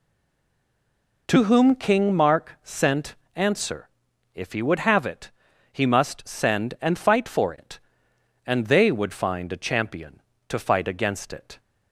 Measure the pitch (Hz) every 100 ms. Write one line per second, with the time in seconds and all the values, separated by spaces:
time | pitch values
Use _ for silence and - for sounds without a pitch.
0 | _ _ _ _ _ _ _ _ _ _
1 | _ _ - 262 202 240 254 262 - 196
2 | 202 185 151 160 - - - - 147 139
3 | - - _ - 202 202 - 76 - _
4 | _ _ _ - 92 107 120 175 220 202
5 | 117 82 - _ _ _ _ - 135 120
6 | 147 - - - 127 107 117 - 160 175
7 | - 226 233 - 95 78 _ - _ _
8 | _ _ _ _ - 123 107 151 220 120
9 | 101 - 95 90 87 90 - 120 107 82
10 | 76 65 _ _ _ 120 - 98 92 92
11 | 107 98 - 76 _ - _ _ _